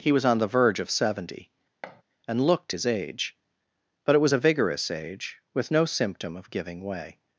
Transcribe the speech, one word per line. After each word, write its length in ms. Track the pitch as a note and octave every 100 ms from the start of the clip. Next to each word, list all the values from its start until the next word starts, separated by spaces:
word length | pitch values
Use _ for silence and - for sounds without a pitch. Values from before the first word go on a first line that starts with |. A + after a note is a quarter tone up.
He 100 | D#3
was 140 | C#3+
on 140 | B2+ A2+
the 80 | G#2+
verge 320 | B2 A#2+ F#2+
of 100 | F2+
seventy, 600 | - G#2+ G2+ F2 - - _ _ _ - - _ _ -
and 180 | A#2 C#3+
looked 280 | F3 -
his 120 | F2
age; 540 | B2 G#2+ D2+ - - _ _ _ _ _ _ _
but 120 | - D3
it 60 |
was 120 | D3
a 60 | C3+
vigorous 520 | D#3 D3+ G2 C#2+ -
age, 480 | E2 D#2 G2 - - _
with 180 | C3+ B2
no 140 | D#3
symptom 500 | D#3+ - A2 F2+ F2
of 160 | E2+ -
giving 320 | G2 F2 F2
way. 360 | F#2+ F#2 D#2 - _